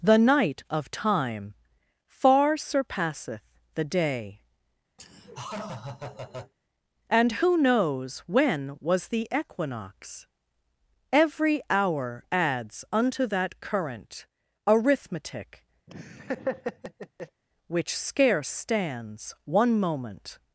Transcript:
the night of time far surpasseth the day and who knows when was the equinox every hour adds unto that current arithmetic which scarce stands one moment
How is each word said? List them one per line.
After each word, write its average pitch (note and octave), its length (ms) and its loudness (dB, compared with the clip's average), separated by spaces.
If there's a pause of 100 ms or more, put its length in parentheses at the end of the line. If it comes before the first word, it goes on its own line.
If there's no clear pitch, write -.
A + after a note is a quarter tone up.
the G#3+ 140 8
night A3+ 500 4
of D3+ 220 -4
time A#2+ 640 -2 (540)
far C#4+ 500 4
surpasseth E3 880 -4 (320)
the D#3+ 80 0
day C#3 580 -2 (2750)
and A3 320 2
who F4+ 160 4
knows E3+ 720 2
when E3 540 0
was F3 280 0
the A3+ 240 -2
equinox C3 960 -6 (840)
every D4+ 600 2
hour D3 600 0
adds C3+ 640 -2
unto B3+ 360 0
that F#3 320 -4
current C#3+ 680 -6 (400)
arithmetic A3 960 0 (2000)
which E3 300 -4
scarce G#3+ 500 0
stands B2 880 -6 (100)
one G#3+ 360 4
moment C3+ 580 -4 (160)